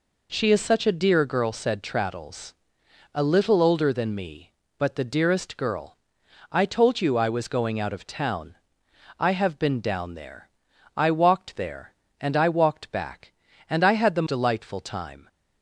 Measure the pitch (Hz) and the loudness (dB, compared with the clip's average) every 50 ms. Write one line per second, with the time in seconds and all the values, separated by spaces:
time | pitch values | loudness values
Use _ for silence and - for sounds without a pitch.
0 | _ _ _ _ _ _ - - 226 214 208 202 - - 226 220 - 220 185 160 | _ _ _ _ _ _ -4 0 4 4 4 4 4 0 0 2 2 0 0 2
1 | 175 196 180 160 147 131 - 127 120 113 107 - - 120 110 104 - - - 120 | 2 4 4 4 2 2 0 0 0 -2 -4 -4 -4 -4 -4 -4 -6 -6 -4 -2
2 | 101 92 90 90 78 73 - - - - _ _ _ _ _ _ _ _ _ _ | -2 -2 -6 -10 -14 -14 -16 -16 -18 -18 _ _ _ _ _ _ _ _ _ _
3 | - _ _ 147 147 147 160 190 196 - 220 175 165 165 170 156 156 143 123 123 | -20 _ _ -2 0 2 2 2 4 4 4 6 6 4 4 4 2 0 0 0
4 | 113 110 104 101 92 80 76 76 85 _ _ _ _ _ _ _ 143 135 - - | -2 -2 -4 -6 -8 -10 -12 -16 -20 _ _ _ _ _ _ _ -4 -2 -2 -4
5 | 131 117 123 156 165 170 185 185 - - - - 139 117 101 82 73 - _ _ | -6 -2 0 0 2 2 0 0 -2 -10 -10 -6 -4 -4 -4 -4 -8 -14 _ _
6 | _ _ _ _ _ _ _ - - _ - 165 196 196 - 226 233 247 240 - | _ _ _ _ _ _ _ -20 -20 _ 0 0 0 0 4 4 4 4 4 2
7 | 196 147 123 117 113 113 113 120 117 - - 123 117 113 110 110 104 104 104 92 | 0 0 2 2 2 0 0 -4 -4 -2 -2 -2 0 0 -2 -2 -4 -4 -6 -8
8 | - - - - 147 127 104 82 78 78 87 _ _ _ _ _ _ _ _ _ | -12 -14 -8 -4 -2 -2 -2 -4 -6 -12 -20 _ _ _ _ _ _ _ _ _
9 | - - - _ 156 180 190 180 202 185 151 _ 160 147 135 120 101 110 98 90 | -20 -20 -8 _ -2 -2 0 0 -2 -2 -2 _ -2 -2 -2 -2 -2 -4 -4 -4
10 | 87 87 87 80 73 65 67 - - _ _ _ _ _ _ _ _ _ _ - | -6 -8 -10 -14 -14 -16 -16 -18 -20 _ _ _ _ _ _ _ _ _ _ 0
11 | 151 160 165 156 170 175 185 185 _ - - - 95 82 71 67 67 - _ _ | 0 0 2 4 4 4 4 2 _ -14 -8 -6 -6 -6 -6 -12 -16 -20 _ _
12 | _ _ _ _ - 143 139 147 160 170 160 170 160 156 151 _ - _ - 101 | _ _ _ _ -6 -2 0 2 2 2 4 4 2 2 2 _ -14 _ -6 -6
13 | 80 67 - _ - _ _ _ _ _ _ _ - _ 156 165 180 190 226 208 | -6 -6 -12 _ -20 _ _ _ _ _ _ _ -8 _ 0 2 4 4 4 4
14 | 233 214 165 170 165 156 139 123 123 120 117 107 - - 101 95 _ - - 95 | 2 2 2 0 -2 -2 -2 0 2 0 0 -2 -6 -10 -10 -10 _ -8 -8 -8
15 | 85 73 69 71 73 _ _ _ _ _ _ _ | -8 -10 -14 -18 -20 _ _ _ _ _ _ _